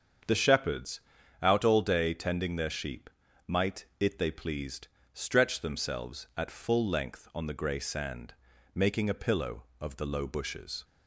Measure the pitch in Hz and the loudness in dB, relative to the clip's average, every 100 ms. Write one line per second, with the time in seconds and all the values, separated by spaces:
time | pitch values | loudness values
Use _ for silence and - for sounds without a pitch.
0 | _ _ - - - 135 - 67 62 - | _ _ 0 2 6 6 4 -4 -8 -14
1 | _ _ - _ 90 104 117 110 98 87 | _ _ -20 _ 4 6 6 4 4 2
2 | 82 82 90 87 90 85 80 - 76 64 | 2 0 -2 -2 -2 -2 -4 -4 -6 -8
3 | - _ _ _ - 87 95 - - _ | -16 _ _ _ -2 0 0 -4 -18 _
4 | 101 - 85 - 85 73 67 - - _ | 0 2 -2 -2 -6 -4 -6 -10 -16 _
5 | _ - - 123 127 - 80 69 - 64 | _ -10 2 4 4 0 -6 -4 -4 -6
6 | 60 67 - - 82 - - 117 110 80 | -8 -12 -10 -6 -6 -6 0 2 2 0
7 | 65 - - 80 78 71 78 69 - 78 | -2 -10 -10 -6 -6 -4 -2 -2 -4 -6
8 | 71 60 58 - _ _ _ 90 98 113 | -6 -8 -14 -20 _ _ _ 2 2 2
9 | 104 98 - 98 64 58 - _ 76 69 | -2 0 0 0 0 -8 -14 _ -8 -4
10 | 73 71 69 73 - - 50 - - _ | -4 -2 -2 -4 -6 -10 -10 -12 -14 _